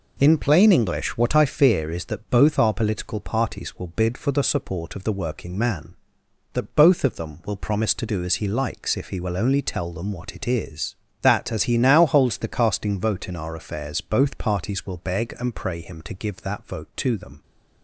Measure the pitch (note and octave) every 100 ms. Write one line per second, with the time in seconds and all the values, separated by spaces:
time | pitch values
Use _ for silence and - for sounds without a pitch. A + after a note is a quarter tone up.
0 | _ - C#3 D#3 - D#3 G#3+ D#3 G2+ D2+
1 | - - A#2+ D3+ D3+ - C3+ F2+ D#2 E2+
2 | - G#2 - A#2+ D3+ - A2+ G#2 G#2+ G#2+
3 | - G#2+ - A2+ A2+ - - - F2+ -
4 | A2+ B2 - C#3 - C3+ - F#2 E2 F#2+
5 | A2 G2 E2 - F#2 F#2 A#2+ F2 - -
6 | _ _ _ _ _ - - - E3 F#3
7 | C3 - D#2+ D2+ G#2 G2+ - G#2 A#2 -
8 | A#2 G2 F2+ - G2+ A2+ B2 - - -
9 | - F#2 F2 F2+ A#2+ C#3 C#3 G2+ F2 E2+
10 | G2 F2+ - - - B2 D2 - - -
11 | _ _ C3+ A2+ - A2+ - A#2 B2+ D3+
12 | E3+ D3 B2+ - G#2+ - A#2 - G#2+ G2
13 | A2 G2 - F2 D#2+ E2 - D#2 D2 D2+
14 | - A2 C#3 - A2+ G2+ - G2 - F2+
15 | - F#2+ A#2 - B2 - F#2+ E2+ - D#2+
16 | - F#2 G#2+ F#2+ F#2+ G2+ - F2 D#2 -
17 | C3 G#2+ - D2 _ _ _ _